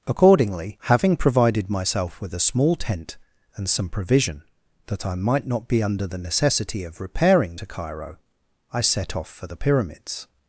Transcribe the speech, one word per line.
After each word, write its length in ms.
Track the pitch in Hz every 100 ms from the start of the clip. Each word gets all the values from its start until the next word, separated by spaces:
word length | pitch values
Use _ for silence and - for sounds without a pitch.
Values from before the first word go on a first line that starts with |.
| -
Accordingly 720 | - 190 185 104 90 82 -
having 340 | - 202 190 170
provided 520 | 147 123 117 107 95
myself 520 | 98 92 104 87 -
with 120 | 92
a 60 | 87
small 360 | - 120 147 175
tent, 400 | - 90 80 - - _ _ -
and 120 | 95
some 200 | - 92
provision, 540 | 107 92 135 98 73 _ _ _ _ -
that 180 | 101
I 100 | 98
might 320 | 90 101 135 131
not 200 | 120 120
be 160 | 117
under 240 | 104 101 98
the 120 | 90
necessity 680 | 87 - 147 - 107 107
of 160 | 85 -
repairing 580 | 95 - 175 185 92
to 100 | 85
Cairo, 520 | 101 - 80 78 73 - _ _ _ _ _
I 80 | 120
set 340 | - - 90
off 140 | 90 78
for 180 | - 85
the 100 | 87
pyramids. 680 | 143 143 87 - - - - _